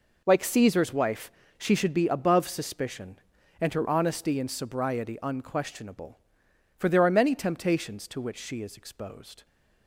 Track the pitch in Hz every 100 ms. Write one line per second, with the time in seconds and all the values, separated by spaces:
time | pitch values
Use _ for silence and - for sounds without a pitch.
0 | _ _ - 190 - 247 240 175 165 139
1 | 117 107 - _ _ _ - 208 185 151
2 | 170 139 175 180 175 - 143 - 131 -
3 | 95 104 _ _ _ _ 165 156 - 156
4 | 165 - 165 139 127 - 123 127 131 120
5 | 110 113 139 131 - 151 143 - 101 92
6 | 80 - _ _ _ _ _ _ 185 180
7 | 180 190 269 262 185 165 180 165 - 104
8 | - 139 120 - - 123 101 - - -
9 | 101 104 110 - _ _ _ _